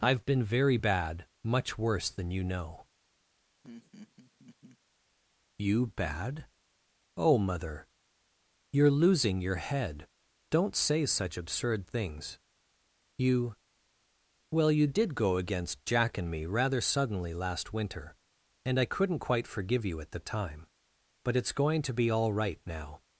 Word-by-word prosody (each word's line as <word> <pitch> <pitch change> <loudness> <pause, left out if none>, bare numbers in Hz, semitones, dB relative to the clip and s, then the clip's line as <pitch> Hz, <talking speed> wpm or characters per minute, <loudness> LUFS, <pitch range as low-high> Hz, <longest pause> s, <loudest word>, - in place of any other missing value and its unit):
I've 125 -1 +3
been 135 -2 +3
very 125 +4 +3
bad 90 -7 0 0.2
much 125 +3 0
worse 110 -4 +1
than 90 -2 -7
you 95 +1 -3
know" 90 -3 -6 2.7
"You, 105 +5 +2
bad? 105 - -5 0.7
Oh, 150 -7 +5
mother! 80 -6 -4 0.9
You're 145 +1 +7
losing 140 - +4
your 95 +1 -2
head! 90 - -4 0.4
Don't 175 +6 +2
say 150 0 +4
such 95 - +2
absurd 95 +3 -1
things. 80 -10 -6 0.8
You 125 -3 +1 1.0
well, 155 -1 +4
you 150 0 +5
did 180 +2 0
go 95 -5 +2
against 90 -6 -3
Jack 115 -1 +2
and 90 -3 -3
me 80 -1 -5
rather 125 +6 +1
suddenly 105 - +1
last 90 +1 -4
winter, 105 -3 -6 0.5
and 130 0 0
I 130 - +4
couldn't 180 +2 0
quite 120 -1 0
forgive 115 +3 -2
you 85 -5 -4
at 75 - -14
the 90 - -7
time. 85 -4 -6 0.6
But 125 0 0
it's 125 - +2
going 150 +3 +2
to 135 -2 -2
be 115 -1 +2
all 110 -1 +2
right 100 -5 -2
now." 80 -4 -10
110 Hz, 135 wpm, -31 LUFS, 90-130 Hz, 2.7 s, You're